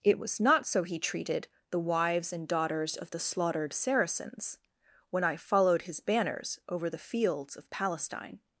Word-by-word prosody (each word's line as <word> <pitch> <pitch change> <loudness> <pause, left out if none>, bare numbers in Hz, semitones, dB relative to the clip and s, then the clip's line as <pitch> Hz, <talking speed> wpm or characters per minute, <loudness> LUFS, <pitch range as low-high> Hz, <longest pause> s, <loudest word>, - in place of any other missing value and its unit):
It 205 - +6
was 225 - -3
not 280 +5 +6
so 190 - +2
he 170 -1 -5
treated - - -2 0.2
the 175 - 0
wives 170 +1 +1
and 165 -2 -6
daughters 160 -1 0
of - - -11
the 165 - -6
slaughtered 165 -4 -1
Saracens 260 0 0 0.5
when 185 0 0
I 165 -3 +2
followed 185 -1 +4
his 170 -4 -7
banners 215 -1 0
over 170 -1 -2
the 165 - -7
fields 155 - -2
of - - -18
Palestine!" 180 -6 -4
170 Hz, 165 wpm, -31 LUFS, 165-195 Hz, 0.5 s, It